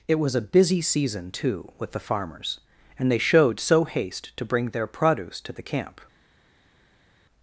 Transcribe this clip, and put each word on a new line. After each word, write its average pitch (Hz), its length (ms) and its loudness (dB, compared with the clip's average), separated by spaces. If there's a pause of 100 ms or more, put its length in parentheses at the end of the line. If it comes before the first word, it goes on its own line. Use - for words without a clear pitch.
It 160 80 4
was 147 200 0
a 120 60 2
busy 180 400 4
season, 104 500 -2
too, 101 460 -4
with 113 140 -6
the 107 80 -6
farmers, 92 600 -6 (380)
and 127 140 2
they 117 80 4
showed 139 400 4
so 165 240 4
haste - 540 -8
to 123 80 -6
bring 120 260 -2
their 113 160 -4
produce 127 540 -2
to - 120 -12
the - 100 -12
camp. - 380 -6 (1400)